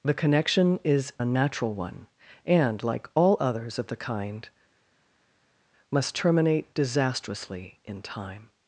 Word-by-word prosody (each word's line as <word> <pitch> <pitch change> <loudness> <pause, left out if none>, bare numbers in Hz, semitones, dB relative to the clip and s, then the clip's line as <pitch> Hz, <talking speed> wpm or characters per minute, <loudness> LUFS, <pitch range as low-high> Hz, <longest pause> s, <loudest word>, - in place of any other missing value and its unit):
The 145 +1 +1
connection 170 +4 +3
is 140 -3 +1
unnatural 125 -2 0
one, 90 -3 -9 0.4
and, 150 - +3
like 115 -1 -4
all 185 +6 +6
others 115 -2 -3
of - - -8
the 115 - -6
kind, 105 -1 -7 1.4
must 140 -2 0
terminate 160 -2 +2
disastrously 120 -9 -3
in 100 -2 -12
time. 105 +1 -12
125 Hz, 120 wpm, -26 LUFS, 110-150 Hz, 1.4 s, all